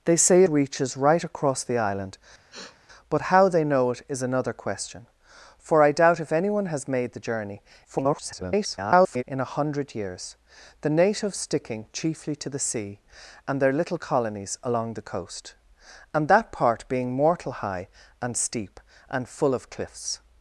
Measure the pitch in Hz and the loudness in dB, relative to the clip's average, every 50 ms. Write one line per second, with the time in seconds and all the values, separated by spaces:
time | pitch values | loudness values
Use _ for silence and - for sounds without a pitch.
0 | _ - 170 160 - - 190 180 190 175 151 147 139 135 - - 139 127 - 131 | _ 2 4 4 6 6 8 6 6 6 4 2 2 0 -2 -4 -4 -4 -2 2
1 | 135 147 160 170 175 165 - - - 139 131 - - - 123 120 110 101 98 98 | 4 4 4 4 0 -6 -6 -2 -2 0 0 -2 -4 -2 -2 0 0 0 -2 -4
2 | 98 95 - _ _ - - _ _ _ - - - - _ _ _ _ - - | -6 -8 -12 _ _ -20 -20 _ _ _ -20 -18 -18 -20 _ _ _ _ -20 -20
3 | _ _ 156 147 - - 185 190 196 190 170 165 156 147 143 131 127 123 123 - | _ _ -4 -4 0 4 6 6 6 6 4 2 2 4 2 2 2 2 0 -4
4 | - - 143 123 131 123 131 131 120 120 110 - - 117 98 - - - - 90 | -8 -8 -6 -4 -2 0 0 0 -2 -2 -6 -6 -6 -6 -6 -6 -8 -12 -14 -18
5 | 117 _ _ _ _ _ - - - - _ _ _ - 165 156 147 147 143 160 | -20 _ _ _ _ _ -20 -20 -20 -20 _ _ _ 2 6 6 6 6 6 6
6 | 165 170 175 165 156 - 160 160 185 208 208 208 202 175 160 135 - - 135 127 | 4 4 4 2 -2 -2 0 0 0 0 -2 -2 -2 -4 -6 -6 -4 -4 -2 -2
7 | 123 117 _ 113 - 123 113 110 107 101 101 101 _ _ - - _ _ - - | -2 -4 _ -10 -6 -6 -4 -4 -4 -8 -10 -14 _ _ -20 -20 _ _ -6 -2
8 | 135 139 151 - - - - - 92 90 - 208 208 - - - 95 104 - 180 | 0 0 -2 -2 -6 -14 -12 -10 -6 -2 -2 -2 -2 -4 -8 -8 -2 4 4 4
9 | 185 - - 123 127 - 139 131 127 - - 156 143 151 143 143 139 - - 117 | 4 4 0 -8 -6 -4 -4 -6 -4 -4 -2 -2 -2 -2 -2 -4 -6 -6 -6 -8
10 | 101 95 90 - - - - _ _ _ - - - - _ _ - 151 151 160 | -6 -6 -8 -10 -14 -16 -16 _ _ _ -20 -20 -20 -20 _ _ -2 0 4 4
11 | 180 202 208 - 226 202 - - - - 165 143 - - 117 110 107 _ - - | 4 4 2 -2 -4 -6 -6 -8 -6 -4 -4 -4 -4 -6 -10 -10 -10 _ -12 -6
12 | - 160 156 - - 165 147 _ - 147 135 135 - - - 123 104 98 101 _ | -4 -4 -4 -4 -6 -8 -8 _ -8 -10 -6 -6 -6 -4 -6 -6 -8 -8 -12 _
13 | _ _ - - - - - - _ - 139 135 139 135 135 151 175 - 180 156 | _ _ -20 -20 -20 -20 -20 -14 _ -4 0 2 2 2 2 2 -2 -2 -4 -8
14 | - - - 127 117 110 104 101 98 - - _ - 127 120 117 113 117 113 110 | -4 0 0 0 0 0 -6 -8 -10 -10 -12 _ -6 -4 -2 -2 -4 -4 -8 -12
15 | - - - 98 85 - - - - - - _ _ _ _ _ _ - - - | -12 -8 -8 -8 -8 -8 -14 -16 -16 -18 -20 _ _ _ _ _ _ -20 -20 -20
16 | - _ - 151 151 143 190 220 226 - - - 156 120 113 - - _ 131 127 | -20 _ -2 -2 4 4 4 4 4 0 -4 0 2 2 2 0 -4 _ -4 -2
17 | 127 123 123 131 143 160 175 165 - 147 120 - - 101 95 90 95 _ _ - | -2 -2 -2 2 2 2 2 0 -6 -10 -8 -6 -6 -6 -6 -6 -8 _ _ -20
18 | - _ _ _ 123 123 113 - - - - 123 101 - _ - _ _ _ - | -20 _ _ _ -8 -6 -4 -4 -6 -4 -6 -8 -8 -8 _ -20 _ _ _ -20
19 | - _ - 131 123 - - - 160 139 131 113 - _ - - 95 - - - | -14 _ -6 -6 -6 -6 -4 0 0 0 0 0 -6 _ -10 -10 -10 -10 -10 -12
20 | - - - - _ _ _ _ | -10 -10 -10 -10 _ _ _ _